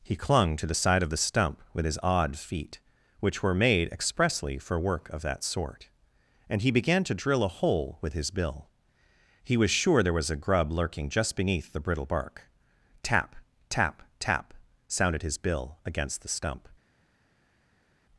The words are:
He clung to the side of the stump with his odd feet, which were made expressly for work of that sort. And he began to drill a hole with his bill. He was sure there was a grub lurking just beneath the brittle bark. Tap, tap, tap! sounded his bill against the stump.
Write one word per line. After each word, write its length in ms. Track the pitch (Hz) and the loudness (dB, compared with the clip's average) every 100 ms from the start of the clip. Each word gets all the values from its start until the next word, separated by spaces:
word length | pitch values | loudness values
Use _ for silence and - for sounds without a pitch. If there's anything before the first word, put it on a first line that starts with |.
He 120 | - | -6
clung 420 | 95 - 139 87 78 | -6 2 4 4 0
to 100 | 80 | -2
the 80 | |
side 280 | 85 95 92 | 0 2 4
of 80 | 82 | 2
the 60 | 80 | -2
stump 460 | - 120 82 71 - | 0 0 0 -4 -8
with 100 | - | -4
his 140 | 80 76 | -2 -2
odd 360 | 90 92 76 78 | 0 2 0 -4
feet, 420 | - 90 - - _ _ _ _ | -8 -8 -8 -16 _ _ _ _
which 220 | 101 - | -2 0
were 120 | 98 | 0
made 380 | 90 123 95 82 | 4 4 4 2
expressly 680 | - - - 165 - 73 67 | -4 -6 0 0 0 -6 -6
for 220 | - 85 | -4 -2
work 300 | 92 87 - | 0 -2 -6
of 120 | 80 | -6
that 220 | 78 65 | -6 -4
sort. 440 | - - 76 - - _ _ _ _ _ - | -6 -4 -6 -10 -20 _ _ _ _ _ -6
And 140 | 107 | 0
he 80 | 123 | 2
began 340 | 120 113 180 | 2 2 0
to 100 | 180 | 0
drill 300 | 98 139 135 | -2 0 2
a 100 | 98 | 0
hole 440 | - 175 90 67 - | 0 0 0 -2 -6
with 140 | 80 | -6
his 160 | 82 76 | -4 -4
bill. 380 | 95 82 69 - _ _ _ _ _ _ _ | -2 -4 -4 -16 _ _ _ _ _ _ _
He 120 | - 120 | 0 2
was 140 | 107 | 4
sure 320 | - 196 143 | 4 4 6
there 100 | 90 | 6
was 180 | 82 76 | 2 0
a 60 | 76 | -4
grub 360 | 87 92 80 | 2 2 2
lurking 380 | 82 85 - 71 | 0 -2 -4 -2
just 260 | 110 110 - | -2 -2 -2
beneath 360 | 92 90 - | 0 0 -4
the 80 | 80 | -6
brittle 260 | 80 80 69 | -4 -4 -2
bark. 420 | 85 - - - _ _ _ _ _ | -2 -2 -14 -20 _ _ _ _ _
Tap, 340 | - 110 - - - _ _ | 0 0 0 -14 -20 _ _
tap, 340 | - 85 - - _ | 0 0 -2 -20 _
tap! 340 | - 78 - - - _ _ | -2 -2 -4 -20 -20 _ _
sounded 340 | - 92 78 | 0 2 2
his 160 | 82 - | -4 -2
bill 400 | 92 78 65 - - | -2 -2 -4 -10 -8
against 360 | 82 69 - | -4 -4 -6
the 60 | - | -8
stump. 420 | - 85 64 - - _ _ _ _ _ _ _ _ _ _ _ _ _ | -6 -6 -8 -14 -20 _ _ _ _ _ _ _ _ _ _ _ _ _